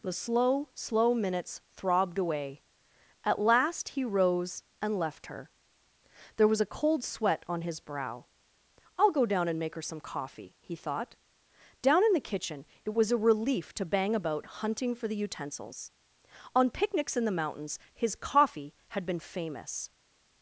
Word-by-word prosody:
The 185 -3 -3
slow, 250 +8 +1
slow 230 +1 +2
minutes 185 -7 -2
throbbed 185 0 +1
away. 150 -6 -2 0.6
At - - +1
last 245 +10 +4
he 275 - -3
rose 180 -5 +1 0.2
and 210 0 0
left 160 -4 -4
her. - - -12 0.9
There 215 -1 +8
was 220 0 +3
a 215 - +4
cold 305 +1 0
sweat 205 -9 0
on 170 -1 -3
his 170 -2 -5
brow. 130 -5 -7 0.7
"I'll 415 +2 +7
go 270 -7 +3
down 185 -4 +1
and 165 -1 -1
make 160 0 -4
her 165 - -7
some 160 0 -6
coffee," 130 -10 -9
he 170 - -9
thought. 165 - -5 0.7
Down 305 +8 +7
in 440 -2 +6
the 325 - +1
kitchen 160 -8 -5 0.2
it 215 - -5
was 225 0 +4
a 240 - +4
relief 225 -1 +2
to 195 - -3
bang 195 +4 +1
about 165 0 -4
hunting 240 +3 -1
for 230 -1 -4
the 220 - -4
utensils. 155 -9 -7 0.6
On 255 -1 +6
picnics 380 - -1
in 240 -2 +1
the 220 - +1
mountains 150 -4 -3 0.2
his 230 -3 -1
coffee 160 - +3 0.2
had 200 -5 -4
been 180 -2 -2
famous. 160 -1 -7
200 Hz, 165 wpm, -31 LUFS, 165-235 Hz, 0.9 s, There